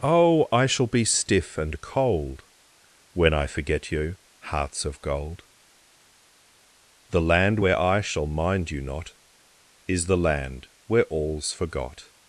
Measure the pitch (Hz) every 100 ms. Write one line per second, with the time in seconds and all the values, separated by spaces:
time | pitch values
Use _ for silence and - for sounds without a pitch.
0 | 135 170 170 165 - 117 131 - 123 123
1 | 110 - - 95 - - 78 - - -
2 | 131 87 69 65 _ _ _ _ _ _
3 | _ 87 82 78 71 - 73 76 - 76
4 | 78 92 _ _ - 76 71 - 76 69
5 | 76 71 76 85 _ _ _ _ _ _
6 | _ _ _ _ _ _ _ _ _ _
7 | _ 90 82 85 98 107 95 85 90 101
8 | 101 - 76 76 85 95 80 73 67 71
9 | - _ _ _ _ _ _ _ - 92
10 | 85 92 82 71 65 65 - _ - 113
11 | 120 80 76 78 - - 85 69 64 -
12 | - _